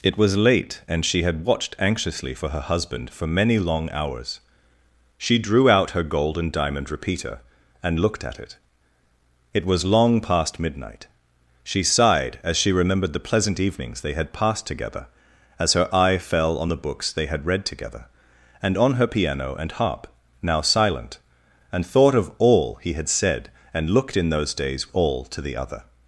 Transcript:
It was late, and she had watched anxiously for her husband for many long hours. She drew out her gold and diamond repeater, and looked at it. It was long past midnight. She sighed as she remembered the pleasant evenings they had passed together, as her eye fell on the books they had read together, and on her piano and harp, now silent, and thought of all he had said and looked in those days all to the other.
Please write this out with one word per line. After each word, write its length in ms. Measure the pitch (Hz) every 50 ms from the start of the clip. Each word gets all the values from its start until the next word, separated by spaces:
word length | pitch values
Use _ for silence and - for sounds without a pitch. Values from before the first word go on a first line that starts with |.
| -
It 140 | 95 90
was 200 | - 107 98 95
late, 440 | 101 107 123 127 92 - - - - -
and 180 | - 85 82 80
she 160 | - - 87
had 240 | 85 87 82 78 82
watched 300 | 117 120 - - - -
anxiously 560 | - 95 98 113 117 - 87 - - - 65 65
for 160 | - - 76
her 120 | 73 76
husband 500 | 67 - 85 85 - - - 60 62 62
for 160 | - - 85
many 320 | 80 82 92 104 117 117 107
long 300 | 92 85 80 80 80 -
hours. 480 | - 76 76 71 64 60 64 - - - _ _ _ _ _ _ _ _ _ _ _ _ _ _ _
She 200 | _ - - 120
drew 320 | 117 104 98 107 123 131 127
out 220 | 104 95 90 -
her 100 | - 90
gold 380 | 85 76 85 76 73 78 78 82
and 120 | 85 82
diamond 380 | 76 78 73 71 71 69 71 71
repeater, 520 | 73 - - 104 90 - - 58 53 - _ _ _ _ _ _ _ _ -
and 160 | 87 85 82
looked 240 | 92 107 - - -
at 160 | 60 - -
it. 180 | - - - _ _ _ _ _ _ _ _ _ _ _ _ _ _ _ _ _ _ _ -
It 120 | 104 80
was 200 | 92 92 85 85
long 340 | 92 104 113 117 120 117 113
past 400 | - - 90 85 78 - - -
midnight. 460 | 82 80 69 69 62 53 52 - - _ _ _ _ _ _ _ _ _ _ _ _
She 200 | - - 98 87
sighed 560 | - - - 120 113 90 73 65 62 - - -
as 140 | 85 82
she 140 | - - 101
remembered 420 | 92 92 87 90 95 95 92 87 73
the 60 | -
pleasant 400 | - - - 113 104 107 92 95
evenings 420 | 95 98 - - 64 58 57 -
they 120 | - 73 69
had 200 | 78 80 - -
passed 320 | - 107 110 107 - -
together, 400 | - - 60 57 53 - - - - _ _ _ _ _ _ _ _ _ -
as 140 | 85 82 -
her 140 | 90 87 - 95
eye 240 | 92 92 92 95
fell 400 | 90 - - - 82 80 80 82
on 140 | - 80 85
the 80 | 82
books 340 | 73 - 73 65 - - -
they 140 | - 80 78
had 200 | 73 82 73 71
read 200 | 85 92 98 98
together, 400 | - - - 57 55 58 57 58 _ _ _ _ _ _ _ _ _ _ _
and 160 | - 95 92
on 160 | 92 117 135 135
her 140 | 123 123
piano 500 | 120 - 113 90 76 69 67 65 65 67 -
and 140 | 80 80 -
harp, 340 | - 117 95 58 - - - _ _ _ _ _ _
now 200 | - 85 80 78
silent, 560 | - - - 110 107 101 80 62 57 - - - _ _ _ _ _ _ _ _ _ _ -
and 120 | 90 87
thought 300 | - - 131 139 139 131
of 160 | 120 90 - -
all 420 | _ 113 120 120 92 69 57 52 -
he 140 | - 87 76
had 160 | 80 76 -
said 400 | - - 104 95 73 57 - - _ - _ - -
and 160 | 82 78 80
looked 260 | 98 - - - -
in 140 | 98 85 82
those 240 | 78 76 76 - -
days 360 | - 71 67 67 64 - -
all 360 | - 92 85 76 67 62 65
to 160 | - - -
the 160 | 69 71 60
other. 260 | 60 65 - - - - _ _ _ _